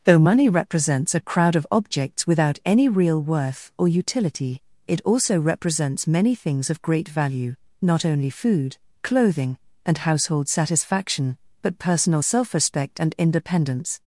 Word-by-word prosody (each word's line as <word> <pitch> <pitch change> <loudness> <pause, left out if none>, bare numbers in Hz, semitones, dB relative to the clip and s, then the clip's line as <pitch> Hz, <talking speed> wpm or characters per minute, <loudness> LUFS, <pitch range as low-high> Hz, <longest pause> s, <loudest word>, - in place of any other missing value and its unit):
Though 180 -2 +8
money 235 - +6
represents 160 -5 +1
a 170 - +1
crowd 170 0 +1
of 160 -4 0
objects 150 -11 -1
without 160 -4 +2
any 240 +9 +5
real 175 -7 +2
worth 145 -3 -4
or 180 - +2
utility, 165 - -2 0.3
it 170 - -1
also 220 -3 +3
represents 160 -1 -1
many 180 +10 +3
things 150 - -3
of 160 0 -6
great 160 +1 -1
value; 135 -6 -3 0.3
not 165 -3 +2
only 145 -5 -1
food, 145 - -1 0.3
clothing, 170 - +1 0.3
and 165 -3 0
household 155 -2 0
satisfaction, 160 -4 0 0.2
but 200 -3 -3
personal 170 -3 +1
self 235 - +1
respect 145 -3 0
and 160 -1 -1
independence. 165 -5 -1
165 Hz, 145 wpm, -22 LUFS, 145-180 Hz, 0.3 s, Though